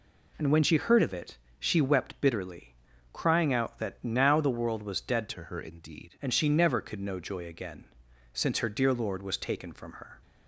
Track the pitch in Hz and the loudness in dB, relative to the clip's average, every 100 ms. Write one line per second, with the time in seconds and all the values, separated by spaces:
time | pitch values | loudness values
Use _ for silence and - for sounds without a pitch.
0 | _ _ _ - 143 151 151 160 - 233 | _ _ _ -2 2 4 4 2 6 4
1 | 151 90 - - _ - - 170 135 139 | 4 -2 -10 -18 _ -8 0 2 4 2
2 | - - 139 113 92 87 - - _ - | 2 0 2 2 -4 -10 -16 -20 _ -20
3 | - - 170 170 156 123 120 - 104 - | -20 -4 2 2 2 2 0 -4 -6 -4
4 | 120 117 139 156 143 120 117 110 104 95 | -2 2 4 4 2 0 -2 -2 -4 -6
5 | - 120 107 - 82 87 - 85 82 - | 0 -2 -2 -10 -8 -8 -8 -14 -14 -14
6 | - _ 135 - 147 151 170 120 - 101 | -14 _ -2 0 2 4 4 2 -4 -6
7 | 98 92 - 95 85 82 90 76 - - | -4 -6 -6 -6 -8 -10 -12 -12 -18 -20
8 | - - - - 139 - 113 104 131 123 | -20 -20 -12 -4 -2 0 -2 0 0 2
9 | 107 95 98 - - 107 87 78 85 - | -2 -2 -4 -6 -4 -6 -6 -12 -14 -14
10 | - - - _ | -16 -18 -20 _